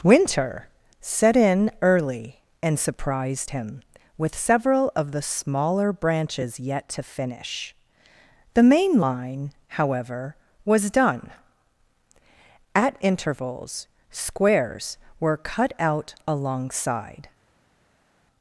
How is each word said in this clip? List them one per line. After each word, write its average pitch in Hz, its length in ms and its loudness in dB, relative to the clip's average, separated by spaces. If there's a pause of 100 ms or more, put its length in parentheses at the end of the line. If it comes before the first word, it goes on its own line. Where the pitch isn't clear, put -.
Winter 185 640 4 (320)
set - 380 2
in 208 320 4 (140)
early 135 560 0 (240)
and 156 160 0
surprised 135 720 -4
him 123 320 -8 (360)
with 156 200 -2
several 262 580 2
of 143 160 -2
the 147 120 -4
smaller 170 680 -2
branches 160 680 -2
yet 135 300 -6
to - 160 -8
finish. - 720 -10 (800)
The 233 80 6
main 302 380 6
line, 135 560 -2 (160)
however, 127 680 -2 (300)
was 208 260 2
done. 202 380 2 (1500)
At 226 240 2
intervals 147 880 -4 (240)
squares - 840 0 (240)
were 156 160 0
cut - 420 -2
out 156 340 -2 (140)
alongside. 131 1000 -4 (1120)